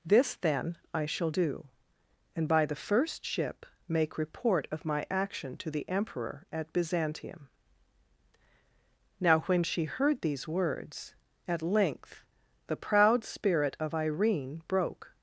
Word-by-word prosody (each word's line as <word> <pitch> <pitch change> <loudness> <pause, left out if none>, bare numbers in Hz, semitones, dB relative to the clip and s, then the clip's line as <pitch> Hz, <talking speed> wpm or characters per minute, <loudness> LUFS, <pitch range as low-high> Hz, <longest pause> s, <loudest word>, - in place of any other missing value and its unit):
This 225 - +6
then 165 +1 -1 0.2
I 155 -2 0
shall 160 +2 -1
do, 160 -2 -1 0.7
and 160 -1 0
by 160 -1 +5
the 150 - -4
first 235 - 0
ship 485 - -3 0.2
make 160 -2 0
report 160 - 0
of 155 0 -6
my 150 -1 -1
action 190 -8 -2
to 160 - -6
the 150 -1 -4
Emperor 180 - -3
at 160 0 -5
Byzantium." 165 -3 -2 1.7
Now, 160 -3 +6
when 180 0 +2
she 165 0 0
heard 270 - +1
these 145 -2 -2
words, 165 -1 -3 0.3
at 170 -2 -2
length 190 -3 0 0.4
the - - -2
proud 215 +3 +5
spirit 160 -12 +1
of 155 0 -3
Irene 155 -2 0
broke. 190 -2 -2
165 Hz, 135 wpm, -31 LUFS, 155-190 Hz, 1.7 s, This